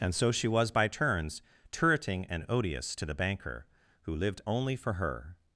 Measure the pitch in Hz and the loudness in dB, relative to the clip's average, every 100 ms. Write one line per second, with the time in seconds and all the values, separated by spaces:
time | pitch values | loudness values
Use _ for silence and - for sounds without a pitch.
0 | 113 87 120 113 117 113 113 113 107 - | 0 2 2 2 2 4 4 4 2 2
1 | 151 92 78 - _ _ _ - 165 151 | 0 0 -2 -8 _ _ _ 2 4 4
2 | - 92 92 85 76 120 98 67 - - | 0 -4 -2 -6 0 0 0 -4 -6 -8
3 | 80 73 92 98 - 58 - _ _ _ | -6 -2 -2 -2 -6 -10 -14 _ _ _
4 | - 78 101 92 - 117 131 127 120 92 | -6 0 0 -2 -2 -2 -2 -2 -4 -2
5 | 85 58 71 90 _ | -2 -4 -12 -18 _